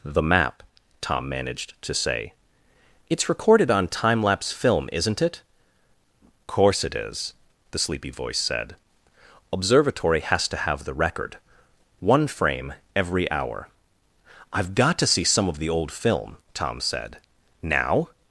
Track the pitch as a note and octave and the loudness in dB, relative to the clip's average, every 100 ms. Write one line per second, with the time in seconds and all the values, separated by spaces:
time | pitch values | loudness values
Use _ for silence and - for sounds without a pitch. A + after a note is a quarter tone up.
0 | D2+ D#2 D#2+ F2+ C2+ - - _ _ _ | 0 0 4 4 4 -4 -20 _ _ _
1 | - B1+ B2+ C3+ - - - _ - - | -4 -4 -4 -6 -6 -10 -12 _ -6 -4
2 | - A#1 A1 _ _ _ _ _ _ _ | -2 -4 -8 _ _ _ _ _ _ _
3 | _ E3 - E3+ - A3 D3+ G2+ F2+ - | _ -2 0 0 6 6 6 2 2 0
4 | A2+ A#2 G2+ G2 - - C3 F2 C2+ E2+ | 2 4 2 2 -2 0 2 2 0 -2
5 | A2 G#2+ E3+ - _ _ _ _ _ _ | -2 0 -2 -2 _ _ _ _ _ _
6 | _ _ _ _ - - G2 F#2+ E2 A1+ | _ _ _ _ -6 4 4 4 -4 -6
7 | G#1+ - - - _ _ _ - - C#2+ | -8 -10 -12 -14 _ _ _ -6 -4 -4
8 | C#2 C2 B1 - - A#1+ A#1 - _ _ | -8 -10 -6 -4 -2 -4 -6 -14 _ _
9 | _ _ - - _ F#2+ F2+ C3 C#3+ - | _ _ -20 -20 _ -4 4 4 4 0
10 | E2+ D#2+ - F2 - - - D2 - C2+ | 2 2 2 0 0 -4 -2 -4 -6 -2
11 | D#2+ - - - _ _ _ _ _ _ | -2 -2 -10 -12 _ _ _ _ _ _
12 | F2+ C#3 D3+ - D#2+ C2 C2+ - _ G2 | 2 4 2 0 -2 -2 -8 -14 _ -2
13 | F2 F2+ F2 D2 B1 G#1 - _ _ _ | 0 0 0 -2 -4 -8 -12 _ _ _
14 | _ _ _ - - - F#2 G2 C3 F3 | _ _ _ -20 -6 -4 -2 2 2 2
15 | D3 - E2+ - F#2+ D2+ D#2+ E2 D#2 - | 0 2 2 2 0 -2 -2 -2 -2 -2
16 | A#2 E2+ G#1+ - _ - D2+ A#1+ - B1 | 0 0 -4 -16 _ -6 -6 -4 -6 -6
17 | A1+ - _ _ _ _ E2 D2 B1+ G#2 | -10 -16 _ _ _ _ -2 0 2 0
18 | E3+ _ _ | 0 _ _